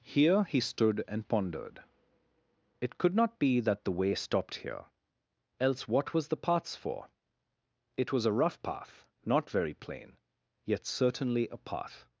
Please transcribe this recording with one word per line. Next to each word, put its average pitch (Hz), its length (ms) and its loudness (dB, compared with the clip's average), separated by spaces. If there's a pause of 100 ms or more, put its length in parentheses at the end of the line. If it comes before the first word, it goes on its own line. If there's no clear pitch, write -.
Here 170 420 4
he 139 160 0
stood 110 480 0
and 107 200 -6
pondered. 87 540 -2 (1000)
It - 160 -4
could 175 180 2
not 226 240 2
be 131 200 4
that 107 260 0
the 98 60 2
way 95 240 2
stopped - 400 -2
here, - 300 -10 (760)
else 131 280 0
what 135 260 0
was 160 160 -2
the 151 80 -2
paths - 380 -2
for? - 340 -8 (880)
It 131 160 -2
was 123 140 0
a 110 60 4
rough 139 320 0
path, - 460 -10 (160)
not 135 240 2
very 85 260 0
plain, 64 420 -14 (480)
yet 104 200 -2
certainly 123 640 0
a - 80 -12
path. - 500 -10 (120)